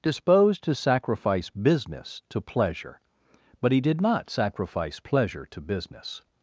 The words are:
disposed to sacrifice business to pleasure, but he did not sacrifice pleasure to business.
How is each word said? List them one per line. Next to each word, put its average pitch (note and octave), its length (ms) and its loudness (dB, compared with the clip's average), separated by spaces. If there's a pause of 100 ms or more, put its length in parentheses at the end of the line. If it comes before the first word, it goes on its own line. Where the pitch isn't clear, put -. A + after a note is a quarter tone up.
disposed F#3+ 600 4
to D#3+ 100 0
sacrifice A2 760 0
business G#2 800 -2
to A2 120 -4
pleasure, - 600 -2 (600)
but B2 100 4
he C3 80 6
did D#3 220 0
not G#3+ 280 0
sacrifice F#2 720 -4
pleasure G#2+ 540 -2
to D#2+ 100 -14
business. - 640 -10 (200)